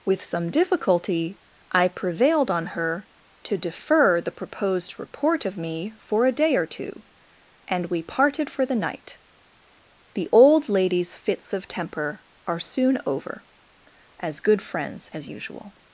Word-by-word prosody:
With 190 -1 0
some 170 0 +2
difficulty 190 - 0 0.3
I 180 0 +5
prevailed 250 - +1
on 170 0 -1
her 165 +3 -4 0.4
to 205 - -2
defer 180 - +3
the - - -5
proposed 185 -3 -3
report 310 -2 -2
of 195 0 -4
me 165 +5 -6
for 220 +2 0
a 260 - +4
day 310 +5 +2
or - - +1
two - - -10 0.6
and 180 -2 -2
we 170 -1 -3
parted 285 - +1
for 265 - -1
the 260 - -2
night 220 - -5 1.0
(the - - -3
old 285 +5 +8
lady's 180 -3 +2
fits - - -3
of 195 -1 -4
temper 150 -4 -6 0.2
are 170 -1 -3
soon 260 +8 +4
over) - - -5 0.8
as 160 -4 +1
good 215 -2 +3
friends - - -2
as - - -7
usual. - - -11
190 Hz, 145 wpm, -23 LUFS, 170-260 Hz, 1.0 s, old